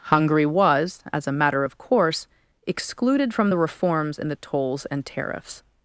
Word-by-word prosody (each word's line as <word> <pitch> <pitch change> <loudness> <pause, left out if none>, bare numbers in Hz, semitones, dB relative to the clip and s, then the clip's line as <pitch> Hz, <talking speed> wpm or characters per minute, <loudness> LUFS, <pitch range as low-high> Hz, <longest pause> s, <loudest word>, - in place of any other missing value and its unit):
Hungary 155 -1 +4
was, 165 0 +3
as 145 -1 -3
a - - -1
matter 140 -1 +2
of 135 - -4
course, 175 -11 +1 0.4
excluded 265 -1 0
from 220 -3 +2
the 185 -3 +2
reforms 160 -2 -1
in 155 - -5
the 145 - -4
tolls 135 -1 -4
and 140 -1 -6
tariffs. - - -8
155 Hz, 165 wpm, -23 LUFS, 145-185 Hz, 0.4 s, Hungary